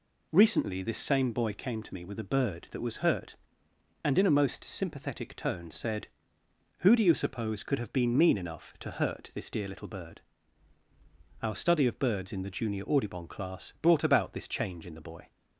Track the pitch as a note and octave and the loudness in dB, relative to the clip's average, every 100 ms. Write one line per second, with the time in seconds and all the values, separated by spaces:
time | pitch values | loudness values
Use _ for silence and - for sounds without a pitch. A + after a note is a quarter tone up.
0 | _ _ _ D#3 A3 D#3+ G#2+ F#2 F#2+ A2 | _ _ _ 6 6 6 0 -2 -2 -4
1 | - C3+ B2+ A2 A2+ G#2 C3 A2 G#2+ F2+ | 0 2 2 2 0 -2 -4 -4 -4 -8
2 | F2 G2+ G2 C3+ A#2+ E2+ - - A#2+ - | -6 -6 -2 0 0 -2 -8 -6 -6 -2
3 | F3 G#2+ - - _ _ _ _ _ _ | 0 0 -6 -20 _ _ _ _ _ _
4 | D3+ C3+ G3 C#3+ C#3+ - - - F#3+ C#3+ | 0 4 4 4 2 -2 -10 -6 -4 -4
5 | - B2+ A2+ - D3 F#2 E2+ - A#2 G#2+ | -8 -8 -10 -4 -4 -4 -8 -6 -4 -4
6 | - _ _ _ _ _ _ _ F#3 A#3 | -6 _ _ _ _ _ _ _ 4 6
7 | G3 D#3+ C#3+ - A2 G#2+ - C3 A#2 C3+ | 6 4 0 -2 -4 -4 -2 -4 0 0
8 | A#2+ B2 E3+ G#2+ F2 D#2+ - - - - | 2 4 4 4 -2 -8 -14 -12 -10 -2
9 | C3+ - - - - A2 G2 F#2+ F#2+ F#2+ | -2 -2 -8 -10 -6 -4 -4 -8 -8 -8
10 | E2+ - _ _ _ _ _ _ _ _ | -10 -14 _ _ _ _ _ _ _ _
11 | - - - - A2+ A2+ - E3+ B2 - | -20 -20 -20 -6 -6 -2 0 2 2 2
12 | C3 G2+ F2+ G2 F#2+ - A2 G2+ G2+ D3 | 0 0 -4 -4 -4 -2 -2 -2 0 0
13 | G#2 F#2 E2 - F#2 F#2 - - E3 E3+ | 0 -6 -8 -8 -8 -8 -12 0 2 4
14 | D3+ C3 F#2 - - - G#2+ F2 E2+ D#2 | 4 2 2 -8 -8 -4 -4 -4 -10 -10
15 | D#2 E2 - _ _ | -10 -12 -16 _ _